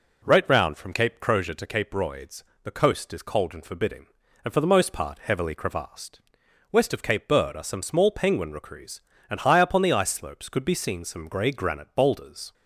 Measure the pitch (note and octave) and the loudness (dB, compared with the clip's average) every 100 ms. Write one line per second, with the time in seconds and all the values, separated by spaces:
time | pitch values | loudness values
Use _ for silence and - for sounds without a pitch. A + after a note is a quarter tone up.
0 | _ _ - E3+ - B2+ E2+ D2 F#2 F2+ | _ _ 4 4 6 4 4 -2 -8 0
1 | A#2 _ - G#2+ F2 D#2 - A2+ G2+ G2 | 0 _ 0 0 0 -8 -6 -4 -4 -4
2 | E2+ C#2 C#2+ - _ _ - - D3 - | -4 -6 -14 -18 _ _ -14 2 2 2
3 | - E2 - A2 F2 F2 - F2+ G#2 B1+ | -8 -12 -4 -2 -2 -6 -12 -4 -4 -4
4 | - _ _ _ B2 D3+ D#3+ F#3+ F3 - | -20 _ _ _ -2 0 4 4 2 -4
5 | D2 D2 - F#2+ E2 D#2 F#2 E2 - - | -8 -6 -4 -2 -2 -4 -4 -6 -8 -14
6 | - _ _ _ _ _ _ A3 A3 - | -18 _ _ _ _ _ _ 0 0 -4
7 | - G#2+ - D3 D2 D2 - G2 - D#3 | -2 -2 2 2 2 -6 -8 -8 -2 2
8 | G#3 - F#3+ D#3 D#2+ D2+ - D2 - - | 2 2 0 0 -4 -8 -12 -18 -16 -18
9 | _ _ _ G#2 C3 E3+ F3+ F#3+ F#3 A#2 | _ _ _ 0 4 6 6 4 4 2
10 | F#2+ - C#2+ C#2 - C#3 C3+ F3+ - F2+ | 0 -4 -10 -14 -6 -4 -2 -2 -4 -6
11 | E2+ F2 D#2+ F#2+ A#2+ C3+ F2+ D2+ D2 - | -8 -12 -8 -2 -2 -2 -4 -4 -4 2
12 | C#3 F2+ C#2 - - _ | 2 0 -8 -16 -16 _